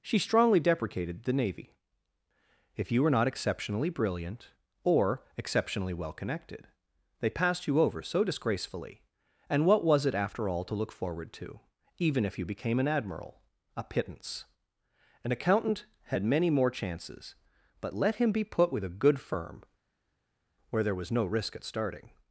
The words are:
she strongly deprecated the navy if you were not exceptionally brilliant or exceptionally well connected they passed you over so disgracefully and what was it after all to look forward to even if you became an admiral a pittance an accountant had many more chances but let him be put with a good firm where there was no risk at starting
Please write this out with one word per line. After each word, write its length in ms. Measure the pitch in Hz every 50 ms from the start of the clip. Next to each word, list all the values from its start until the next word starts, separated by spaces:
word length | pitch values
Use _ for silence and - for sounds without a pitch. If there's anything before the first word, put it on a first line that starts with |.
she 160 | _ - -
strongly 420 | 202 - - 226 226 233 233 214 175
deprecated 640 | 143 170 165 - 117 104 - 92 87 82 87 95 -
the 100 | 127 127
navy 420 | 139 123 98 - - - - _ _ _ _ _ _ _ _ _ _ _ _ _ _ _ _ _ _ _ _ _
if 160 | - 95 -
you 120 | 117 120 143
were 80 | 160
not 160 | 139 117 117
exceptionally 640 | 131 - - - 107 95 - - - 104 107 139 180
brilliant 600 | 170 - 113 98 90 87 85 87 104 - - - _ _ _ _ _ _ _
or 400 | 180 175 131 101 95 120 - - _ _
exceptionally 560 | - 110 - - 113 - - - 104 92 92 90
well 200 | 85 85 78 -
connected 540 | - 98 104 143 175 - - - - - - _ _ _ _ _ _ _ _ _ _
they 100 | - 110
passed 380 | - - 175 180 180 - -
you 120 | - 139 151
over 220 | 165 117 - 80
so 220 | - - - 180 220
disgracefully 800 | 202 - - - 117 101 92 - - - 87 76 - - _ _ _ _ _ _ _ _ _ _
and 180 | _ 156 143 156
what 200 | 175 208 - -
was 200 | 160 151 143 139
it 100 | 139 104
after 340 | 98 101 98 - - 110 98
all 140 | 87 87 92
to 120 | - 110
look 160 | 101 107 -
forward 400 | - - 92 90 82 82 82 - -
to 260 | - 92 - - - _ _ _ _ _ _ _ _
even 260 | 175 160 135 135 107
if 140 | 95 - -
you 60 | 90
became 340 | 87 104 - - 117 117 127
an 80 | 131
admiral 560 | 143 156 147 117 98 80 80 - - - _ _ _ _ _ _ _ _
a 60 | 113 -
pittance 600 | - - 120 - - 82 - - - - - - _ _ _ _ _ _ _ _ _ _ _ _ _ _ _ _
an 80 | 123
accountant 540 | 123 - - 180 190 226 - 220 214 - - _ _ _ _
had 180 | - - 98 98
many 260 | 110 135 156 175 175
more 220 | 151 139 127 127
chances 640 | 123 - 113 92 85 85 - - - - - - - _ _ _ _ _ _ _ _ _
but 140 | - 92 80
let 220 | 101 143 208 220
him 160 | - 247 226
be 140 | 190 220 214
put 280 | - - - 175 170
with 120 | 151 110 95
a 140 | 90 87 101
good 220 | 127 143 156 135
firm 440 | - - - 87 82 - 73 - - _ _ _ _ _ _ _ _ _ _ _ _ _ _ _ _ _ _ _ _ _
where 120 | - 110
there 140 | 104 104 98
was 160 | 92 90 85
no 120 | 110 120 107
risk 300 | 87 104 113 104 - -
at 100 | - -
starting 480 | - - 110 110 95 - 73 - - - _ _ _